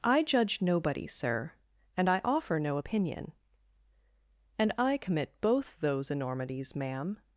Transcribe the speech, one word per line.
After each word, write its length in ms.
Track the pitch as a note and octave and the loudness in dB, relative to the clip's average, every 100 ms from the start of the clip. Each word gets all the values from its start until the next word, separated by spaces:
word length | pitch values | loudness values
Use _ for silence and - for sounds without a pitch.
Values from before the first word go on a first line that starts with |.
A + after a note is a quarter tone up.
"I 200 | A3+ C#4 | 4 2
judge 380 | D#4 B3+ A3 - | 4 2 2 0
nobody, 420 | F3+ F3 D#3 - | 2 2 0 -4
sir, 480 | - - B2 A#2 C#3+ _ _ _ _ | -6 -4 -2 -2 -4 _ _ _ _
and 140 | - F#3 | 0 2
I 120 | F#3 | 2
offer 340 | - D4+ - D#3+ | 2 0 0 0
no 200 | D3 C#3+ | 0 -2
opinion." 560 | - A3 F3+ - - - _ _ _ _ _ _ _ _ _ _ _ - | -2 -2 0 -4 -10 -14 _ _ _ _ _ _ _ _ _ _ _ -2
"And 160 | A3 - | 0 2
I 180 | B3+ C#4 | 0 0
commit 440 | - D#3 C#3 _ | 0 0 -2 _
both 400 | G#3+ C4 C4+ - | 2 2 0 -2
those 280 | D3+ C#3 C#3 | 0 0 -2
enormities, 680 | C#3+ B2+ C3 B2+ C3 C3+ C#3+ | -2 -2 -4 -4 -6 -6 -6
ma'am. 420 | C3+ C3 E3 G#3+ _ | -4 -4 -6 -8 _